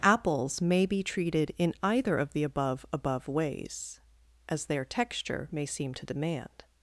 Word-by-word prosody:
Apples 175 - +5
may 180 +2 +5
be 195 0 +1
treated 170 -5 +1
in 170 -1 +3
either 205 - +4
of 140 +1 0
the 150 - +1
above 135 -2 -1
above 135 -4 -2
ways 145 0 -3 0.5
as 155 -1 -1
their 145 -4 0
texture 235 - -2
may 150 -3 -3
seem 140 -2 -3
to - - -10
demand. 150 +5 -4
155 Hz, 160 wpm, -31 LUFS, 140-180 Hz, 0.5 s, Apples